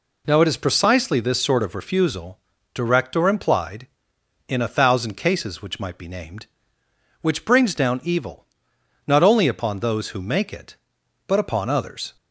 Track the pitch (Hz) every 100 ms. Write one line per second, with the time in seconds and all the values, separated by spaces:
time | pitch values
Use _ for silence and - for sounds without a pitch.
0 | _ _ - 151 165 135 143 - 202 247
1 | - 135 113 123 - 127 104 101 - 190
2 | 175 101 85 95 _ _ _ - 120 123
3 | 127 170 175 208 - 107 82 104 127 _
4 | _ _ _ _ - 131 113 - 131 123
5 | 113 98 170 185 104 87 98 - 95 -
6 | 85 90 80 101 - _ _ _ _ _
7 | _ _ 160 160 - 254 240 - 127 127
8 | 160 175 110 76 _ _ _ _ _ _
9 | - 143 180 233 156 104 110 101 117 110
10 | - 101 92 156 214 - - - _ _
11 | _ _ - 196 - 107 101 139 92 -
12 | - _ _